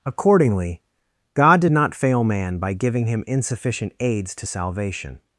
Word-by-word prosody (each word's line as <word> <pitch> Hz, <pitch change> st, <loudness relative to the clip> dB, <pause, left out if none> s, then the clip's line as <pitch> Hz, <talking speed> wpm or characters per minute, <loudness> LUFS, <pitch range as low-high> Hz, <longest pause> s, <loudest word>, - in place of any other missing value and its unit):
Accordingly 125 Hz, -, +2 dB, 0.5 s
God 160 Hz, +5 st, +7 dB
did 175 Hz, -2 st, +3 dB
not 150 Hz, -1 st, +2 dB
fail 130 Hz, -3 st, 0 dB
man 95 Hz, -5 st, -2 dB
by 95 Hz, +2 st, -3 dB
giving 120 Hz, +4 st, -2 dB
him 115 Hz, -2 st, -3 dB
insufficient 125 Hz, -4 st, -4 dB
aids 110 Hz, -6 st, -3 dB
to -, -, -10 dB
salvation. 90 Hz, -6 st, -7 dB
115 Hz, 145 wpm, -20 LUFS, 95-130 Hz, 0.5 s, God